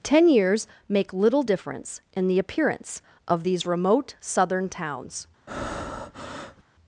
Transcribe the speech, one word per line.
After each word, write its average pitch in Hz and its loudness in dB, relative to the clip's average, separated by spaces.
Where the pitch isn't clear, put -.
Ten 320 6
years 214 4
make 196 0
little 220 4
difference 175 -4
in 185 0
the 185 2
appearance - -2
of 170 0
these 180 0
remote 180 0
Southern 185 0
towns. 151 -10